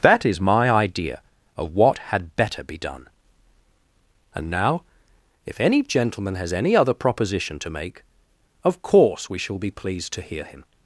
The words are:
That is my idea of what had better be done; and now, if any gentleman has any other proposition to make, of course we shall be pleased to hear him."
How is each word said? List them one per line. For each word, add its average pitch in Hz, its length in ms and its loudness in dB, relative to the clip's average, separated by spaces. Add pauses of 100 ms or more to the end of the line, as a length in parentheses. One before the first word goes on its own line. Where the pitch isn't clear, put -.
That 170 240 6
is 92 160 0
my 107 260 4
idea 98 540 0 (340)
of 78 200 -8
what 113 240 4
had 87 360 -6
better - 280 -2
be - 160 -12
done; 67 280 -12 (1300)
and 80 160 -8
now, 104 340 -2 (640)
if - 160 -8
any 254 220 4
gentleman 107 540 -2
has 90 140 -4
any 123 240 0
other 131 200 4
proposition 98 640 -2
to 85 100 -10
make, 80 340 -10 (600)
of 180 180 0
course 135 480 4
we 95 80 -6
shall 98 220 -8
be 101 100 -4
pleased 95 440 -8
to - 100 -10
hear 78 220 -10
him." - 200 -20 (200)